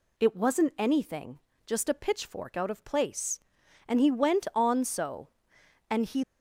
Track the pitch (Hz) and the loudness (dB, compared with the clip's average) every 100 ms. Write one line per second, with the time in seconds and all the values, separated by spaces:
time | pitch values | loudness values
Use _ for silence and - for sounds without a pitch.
0 | _ _ 226 185 240 262 311 - 220 294 | _ _ 0 2 0 2 0 2 2 2
1 | - 156 - 139 _ _ - 220 - 285 | 0 -10 -10 -18 _ _ -6 -2 -2 -2
2 | - 403 - - 139 175 190 214 - 294 | -2 -4 -6 -10 -8 -6 -4 -6 -4 -2
3 | 208 - - - _ _ _ - - 240 | -2 -4 -8 -8 _ _ _ -20 -2 4
4 | 285 240 285 381 - 220 233 247 254 - | 4 4 2 2 0 0 2 2 -2 -4
5 | 147 82 - _ _ _ _ _ _ 220 | -4 -6 -14 _ _ _ _ _ _ -2
6 | 220 269 262 _ | 0 -2 -4 _